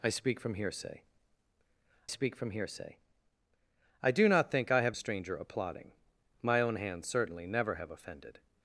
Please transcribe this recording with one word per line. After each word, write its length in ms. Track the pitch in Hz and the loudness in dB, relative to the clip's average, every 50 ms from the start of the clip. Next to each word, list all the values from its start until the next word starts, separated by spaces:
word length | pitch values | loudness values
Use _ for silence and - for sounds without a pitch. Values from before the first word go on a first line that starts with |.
| - | 0
I 60 | 113 | 0
speak 300 | - - - 131 117 - | -2 0 0 0 0 0
from 160 | - 117 107 | -2 -4 -4
hearsay 480 | 104 107 92 - - - - - - _ _ _ _ _ _ _ _ _ _ _ _ _ _ _ _ _ _ _ _ _ | -2 -4 -4 -4 -6 -10 -10 -12 -14 _ _ _ _ _ _ _ _ _ _ _ _ _ _ _ _ _ _ _ _ _
speak 300 | - - - 139 123 - | -12 -4 -2 -2 -2 -2
from 160 | - 127 113 | -4 -6 -6
hearsay. 460 | 95 110 98 - - - - - - _ _ _ _ _ _ _ _ _ _ _ _ _ _ _ _ _ _ _ _ _ | -4 -4 -4 -6 -6 -12 -12 -14 -14 _ _ _ _ _ _ _ _ _ _ _ _ _ _ _ _ _ _ _ _ _
I 80 | - 131 | 0 2
do 180 | 123 196 220 208 | 6 6 6 8
not 220 | 190 170 147 - | 8 6 4 4
think 200 | - 135 120 - | 2 0 2 4
I 120 | 131 127 | 4 4
have 140 | 120 120 | 4 2
a 40 | 110 | 0
'stranger' 400 | - - - 107 95 90 90 92 | -2 -4 -4 -4 -4 -4 -4 -6
applauding. 580 | 76 - - - 113 95 87 76 - - - - _ _ _ _ _ _ _ _ _ | -6 -6 -6 -4 -4 -4 -4 -6 -10 -14 -18 -20 _ _ _ _ _ _ _ _ _
My 180 | - 120 120 120 | 0 2 4 4
own 160 | 120 117 113 | 4 2 0
hands, 320 | 110 101 101 90 85 80 | -2 -4 -4 -6 -6 -8
certainly, 380 | - - 123 113 - 85 87 85 | -2 0 0 0 0 -6 -10 -8
never 280 | 90 104 117 113 104 87 | -2 -2 0 0 0 -2
have 160 | 82 87 76 | -4 -6 -10
offended. 480 | 80 - - - 80 71 - - - - _ _ _ _ | -10 -14 -12 -14 -14 -12 -14 -18 -18 -20 _ _ _ _